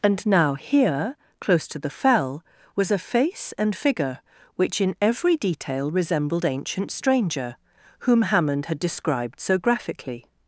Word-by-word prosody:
And 200 0 +2
now 170 -9 +4
here, 230 - +1 0.2
close 175 -5 +2
to 150 - -8
the 145 - -4
Fell, 160 - +2 0.3
was 200 -2 +1
a 205 - +3
face 255 - -1
and 210 -1 0
figure 165 - -1 0.3
which 185 +2 0
in 190 -1 +1
every 285 +12 +3
detail 145 - -3
resembled 170 -1 0
ancient 155 +6 -2
stranger 170 - 0 0.4
whom 240 -2 +4
Hammond 145 -7 +1
had 160 -3 -3
described 140 -8 -3
so 190 0 +2
graphically. 145 - -3
180 Hz, 145 wpm, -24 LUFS, 145-220 Hz, 0.4 s, now